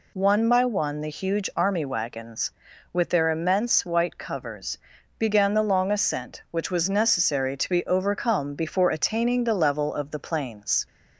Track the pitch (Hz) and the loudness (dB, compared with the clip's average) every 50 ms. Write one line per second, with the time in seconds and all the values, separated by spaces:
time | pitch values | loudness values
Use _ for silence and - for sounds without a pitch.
0 | _ _ _ 185 190 196 202 214 226 226 240 247 254 254 226 185 151 147 147 151 | _ _ _ 0 2 4 4 4 4 4 4 4 4 2 2 0 0 0 -2 -2
1 | 151 156 - - 190 190 196 208 196 - - - 175 202 196 175 147 131 131 113 | -4 -6 -6 -4 -2 0 0 0 -2 -2 -2 0 0 0 2 0 -2 -2 -2 -4
2 | 110 120 - 113 113 117 113 - - - _ _ _ - - - - _ - 180 | -4 -4 -6 -10 -10 -10 -8 -6 -8 -8 _ _ _ -20 -20 -20 -20 _ -2 -2
3 | 175 - - 165 165 160 160 160 170 180 185 202 233 240 - - - 175 170 170 | 0 2 2 2 2 2 2 0 2 2 2 2 2 0 -2 -2 -2 0 2 2
4 | 170 175 - - - - 165 131 - 120 107 98 95 - - - _ - - - | 2 0 -4 -10 -8 -6 -6 -6 -4 -6 -8 -8 -8 -10 -10 -10 _ -20 -20 -20
5 | _ _ _ _ 220 220 196 208 202 202 208 214 214 208 190 185 185 190 208 202 | _ _ _ _ -2 2 4 4 4 4 2 2 2 2 2 2 2 0 0 0
6 | - - 160 127 123 123 - - - _ - 165 160 - 185 175 165 185 196 202 | 0 -2 -2 -4 -6 -8 -14 -18 -16 _ -4 -4 -2 0 -2 0 0 0 0 2
7 | 226 233 - - - - 156 135 135 131 139 135 - - 180 175 175 - 185 185 | 2 2 0 0 0 0 0 0 0 -2 -2 -4 -2 0 0 0 2 2 0 0
8 | 185 202 202 - - 240 214 160 139 143 143 143 165 - - - 180 - 156 151 | 2 0 -2 0 0 0 0 0 0 -4 -2 -4 -4 -2 2 2 2 2 2 0
9 | - - 214 226 233 240 247 247 240 233 220 190 160 147 139 147 147 147 - 147 | -2 -2 0 0 0 2 0 0 0 0 2 4 2 2 2 2 -2 0 0 -4
10 | 143 147 - 147 - - 170 156 139 123 110 104 104 - - - - _ _ _ | -4 -4 -6 -8 -4 -2 -2 -2 -2 -4 -8 -10 -4 -2 -2 -2 -4 _ _ _
11 | _ _ _ | _ _ _